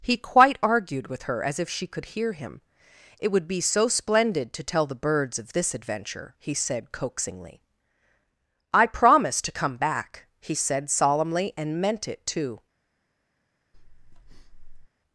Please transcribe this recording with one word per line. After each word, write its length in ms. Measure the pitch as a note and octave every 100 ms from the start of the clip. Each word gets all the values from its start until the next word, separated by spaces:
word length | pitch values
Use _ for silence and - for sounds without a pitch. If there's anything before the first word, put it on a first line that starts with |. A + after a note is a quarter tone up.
He 160 | - A#3+
quite 420 | - B3+ C4+ C4+
argued 440 | G#3+ A#3 F3+ C3+ -
with 160 | B2+
her 200 | - A#2
as 160 | C#3 D3
if 100 | E3+
she 160 | -
could 200 | F3+ -
hear 280 | - G#3+ A3+
him. 280 | D#3+ A#2 B1+ _ _ _ - - -
"It 120 | G3+
would 160 | F#3+ D#3+
be 140 | F#3
so 260 | - G#3+ A#3
splendid 640 | - - G#3+ A3+ D#3+ A2+
to 100 | -
tell 240 | D#3 E3 D3
the 160 | B2+
birds 340 | D3+ D3+ C3+ A#2+
of 160 | A2
this 220 | E3+ F3
adventure," 580 | A#2+ - G#2+ - F#2 - _
he 160 | -
said 360 | D3 - B2 G#2+
coaxingly. 720 | - B2+ - - F#2 E2+ - _ _ _ _ _ _ _ _ _ _ _
"I 140 | G3 A3+
promise 560 | - A#3+ D4+ E3 -
to 80 | -
come 260 | - D3+ B2
back," 480 | D3 B2+ - - _ _
he 160 | -
said 340 | D#3 - C#3 C#3+
solemnly 640 | - C#3+ D3 D#3+ E3 G3
and 260 | - D3+ D#3+
meant 260 | F#3+ A3 -
it, 180 | G#2+
too. 360 | - F3 C#3 A2 _ _ _ _ _ _ _ _ _ _ _ - - - - - - - - - - - - _ _